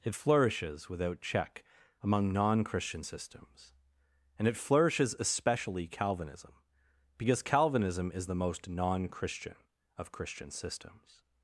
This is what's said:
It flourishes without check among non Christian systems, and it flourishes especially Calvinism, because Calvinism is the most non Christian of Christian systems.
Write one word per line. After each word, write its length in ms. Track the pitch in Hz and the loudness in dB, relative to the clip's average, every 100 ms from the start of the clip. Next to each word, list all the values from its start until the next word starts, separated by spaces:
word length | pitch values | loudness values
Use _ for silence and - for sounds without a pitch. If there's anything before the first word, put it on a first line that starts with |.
It 120 | 117 | -4
flourishes 760 | - 147 147 123 - 82 73 - | -2 4 6 4 2 -8 -10 -10
without 320 | 90 90 87 | -2 -2 -2
check 420 | - 101 80 - _ _ _ _ | -2 -2 -2 -10 _ _ _ _
among 280 | 101 104 98 | 0 2 4
non 320 | 98 104 110 | 4 4 4
Christian 400 | 104 90 - 80 | 2 -4 -4 -8
systems, 720 | 76 78 - - - _ - _ _ _ _ _ _ - | -10 -12 -12 -18 -20 _ -20 _ _ _ _ _ _ 0
and 100 | 110 | 0
it 100 | 113 | 0
flourishes 580 | - 143 165 - 131 - | 4 6 6 4 0 0
especially 680 | - - - 120 - 92 85 | -2 0 0 0 -2 -6 -6
Calvinism, 680 | - 101 90 78 69 - _ _ _ _ _ _ - | -2 -2 -2 -6 -10 -20 _ _ _ _ _ _ -2
because 260 | 113 123 | 2 2
Calvinism 680 | - - 160 131 95 87 90 | 4 4 6 4 2 0 -4
is 160 | 90 90 | -4 -4
the 80 | |
most 340 | 90 90 85 - | -2 -2 -2 -8
non 400 | 87 90 92 90 | -2 0 0 -4
Christian 460 | - 98 - - - _ _ _ - | -6 -8 -8 -12 -16 _ _ _ -12
of 140 | 87 | -12
Christian 400 | - 80 - 71 | -10 -10 -10 -12
systems. 760 | - 85 - - 107 _ - _ _ | -10 -10 -10 -16 -20 _ -20 _ _